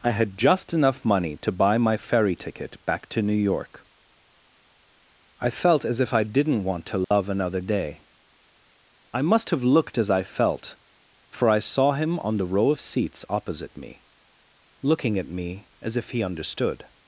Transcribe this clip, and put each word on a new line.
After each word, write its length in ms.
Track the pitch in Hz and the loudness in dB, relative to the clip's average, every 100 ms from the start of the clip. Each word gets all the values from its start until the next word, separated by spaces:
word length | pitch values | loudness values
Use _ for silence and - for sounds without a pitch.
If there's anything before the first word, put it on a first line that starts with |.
"I 80 | 123 | 0
had 260 | 104 110 95 | 0 -2 2
just 360 | 123 185 - | 2 2 0
enough 320 | 165 139 131 | 2 2 2
money 320 | 117 101 85 73 | 0 2 0 -4
to 140 | - | -6
buy 260 | 92 98 113 | 2 2 4
my 180 | 113 | 2
ferry 400 | 110 - 117 104 | 0 0 2 2
ticket 480 | 87 - - - - | 0 -6 -10 -12 -8
back 220 | - 82 - | -4 -4 -4
to 120 | 113 | -2
New 180 | 104 104 | 0 2
York. 480 | 101 85 - - _ _ _ _ _ _ _ _ _ _ _ _ _ _ _ _ | 2 0 -4 -18 _ _ _ _ _ _ _ _ _ _ _ _ _ _ _ _
I 100 | 120 | -4
felt 360 | - 180 156 | 2 2 4
as 140 | 123 120 | 2 -2
if 120 | 123 | 0
I 100 | 117 | 0
didn't 400 | 107 120 147 117 | 2 0 2 0
want 220 | 95 87 - | 0 -4 -2
to 100 | 98 | -2
love 320 | 92 104 98 | 2 0 0
another 320 | 98 92 92 | -2 -2 -2
day. 440 | 92 104 78 80 _ _ _ _ _ _ _ _ _ _ _ | -2 -2 -2 -8 _ _ _ _ _ _ _ _ _ _ _
I 80 | 127 | -2
must 280 | 151 226 - | 2 2 2
have 140 | 143 | 0
looked 340 | 123 151 - - | 4 4 2 -2
as 120 | 104 | 2
I 140 | 95 | 2
felt, 520 | 92 - 110 71 - - _ _ _ _ _ | 0 0 0 0 -10 -18 _ _ _ _ _
for 200 | - 117 | 0 2
I 100 | 107 | 4
saw 320 | - - 139 | 2 2 2
him 280 | 139 156 170 | 2 -2 -2
on 180 | 104 107 | -2 -2
the 100 | 90 | 0
row 240 | 95 123 | 2 2
of 100 | 147 | 0
seats 460 | - 131 87 - - | -2 -2 -2 -6 -6
opposite 480 | 98 - 78 76 73 | -6 -4 -8 -10 -12
me, 260 | 62 - _ _ _ _ _ _ _ _ | -16 -18 _ _ _ _ _ _ _ _
looking 360 | 135 156 123 101 | -2 0 0 -2
at 120 | 71 | -4
me 400 | 90 87 95 - _ | -6 -6 -8 -14 _
as 160 | 113 113 | -6 -6
if 140 | - | -4
he 120 | 123 | -4
understood. 680 | 95 85 76 - 117 67 - _ | -4 -4 -6 -2 -4 -4 -14 _